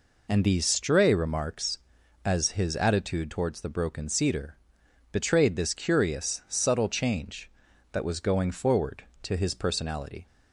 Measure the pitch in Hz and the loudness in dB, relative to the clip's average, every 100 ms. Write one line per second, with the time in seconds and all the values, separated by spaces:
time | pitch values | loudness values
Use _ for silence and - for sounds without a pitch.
0 | _ _ - 104 95 90 - - - 165 | _ _ 0 4 4 4 2 -2 2 4
1 | 196 98 80 78 76 - - - _ _ | 6 4 2 -2 -4 -6 -8 -8 _ _
2 | _ _ 98 90 76 - 87 78 107 101 | _ _ -2 0 0 0 -2 2 2 2
3 | - 85 78 - 85 80 85 80 82 - | 0 -4 -4 -4 -4 -4 -8 -4 -4 -4
4 | 76 - 147 80 71 - _ _ _ _ | -6 0 0 0 -6 -16 _ _ _ _
5 | _ 101 - 165 135 82 82 - - 165 | _ -4 2 4 4 2 -4 -4 0 2
6 | 92 73 - - _ - - 123 107 - | 2 -2 -6 -8 _ -2 0 2 0 0
7 | 127 95 - - - _ _ _ _ - | -2 -2 -6 -14 -16 _ _ _ _ -4
8 | 85 85 101 95 92 - 127 120 73 - | -4 -2 0 2 0 0 2 2 0 -8
9 | - _ - 90 92 - 90 - 80 78 | -20 _ -6 -2 -2 -2 -2 -2 -4 -6
10 | - - - _ _ | -8 -12 -16 _ _